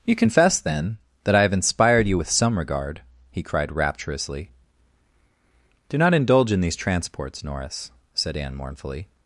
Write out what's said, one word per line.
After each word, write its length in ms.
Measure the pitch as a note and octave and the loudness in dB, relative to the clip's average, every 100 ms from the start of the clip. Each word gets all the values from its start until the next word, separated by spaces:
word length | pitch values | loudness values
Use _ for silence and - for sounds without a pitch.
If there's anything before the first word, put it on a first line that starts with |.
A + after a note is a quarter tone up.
"You 100 | - | -2
confess, 440 | A3+ A3+ E3 F3 - | 2 4 6 4 2
then, 380 | - - F2 A2+ _ _ | -2 -2 -4 -8 _ _
that 120 | - G2+ | 2 4
I 60 | |
have 120 | G2+ | 4
inspired 540 | F#2+ - - A2+ A#2 G#2 | 2 -2 2 4 4 4
you 100 | |
with 140 | F#2 D#2+ | 0 0
some 300 | - A#2 G#2 | 0 0 0
regard?" 420 | C#2 C#2 C#2 D#2 - _ _ | -2 -4 -6 -10 -18 _ _
he 120 | - | -10
cried 280 | D#2+ D#2 D2 | -4 -2 -2
rapturously. 800 | D2+ D2 - - C#2 - C#2+ - _ _ _ _ _ _ _ _ _ _ _ _ _ _ | -2 -2 -2 -10 -8 -8 -10 -12 _ _ _ _ _ _ _ _ _ _ _ _ _ _
"Do 80 | C#3+ | 0
not 160 | F3 | 2
indulge 380 | E3+ B2+ C3 A#2 | 2 4 4 4
in 100 | G2 | 2
these 140 | E2+ | 0
transports, 680 | - - F2+ - - C#2 - | -2 -2 -2 -4 -10 -12 -10
Norris," 480 | D2+ C#2 C2+ - - _ _ | -10 -10 -10 -12 -16 _ _
said 240 | - E2 D#2 | -8 -6 -6
Anne 180 | C#2 | -8
mournfully. 540 | C2+ C2+ C#2 C#2+ C2+ F2+ _ | -8 -10 -10 -10 -10 -12 _